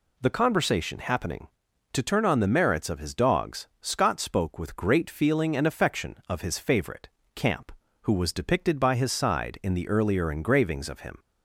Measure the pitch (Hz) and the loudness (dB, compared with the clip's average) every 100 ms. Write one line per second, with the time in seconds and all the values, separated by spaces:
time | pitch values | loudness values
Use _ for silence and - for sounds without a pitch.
0 | _ _ 123 - 247 175 - 101 - - | _ _ -2 2 2 2 2 0 -2 -8
1 | - 127 90 69 - _ _ _ _ - | -2 -2 -2 -8 -12 _ _ _ _ -4
2 | - 202 220 139 98 139 160 78 - 76 | 0 0 2 4 4 4 4 2 -2 -6
3 | 76 69 127 85 52 - - _ - - | -8 2 4 4 0 -12 -16 _ -8 0
4 | 196 - - 101 82 - 80 - 87 156 | 0 0 -2 -2 -2 -6 -10 -4 2 2
5 | - - 151 156 160 135 156 - 180 - | 0 0 2 2 0 2 0 2 0 0
6 | 64 - - 87 90 - - 120 78 - | -10 -12 -6 -4 -4 -4 2 2 0 -12
7 | - _ _ - 127 78 - - _ _ | -16 _ _ -2 -2 -2 -8 -20 _ _
8 | - 98 87 - - 180 - 143 131 123 | 0 2 0 -2 0 0 0 0 0 2
9 | 131 - 127 76 58 - 98 90 - 107 | -2 0 0 -2 -4 -6 -2 -2 0 0
10 | 107 95 82 76 80 139 95 71 71 - | 2 2 0 -2 2 2 2 -2 -6 -10
11 | - 50 _ _ | -14 -16 _ _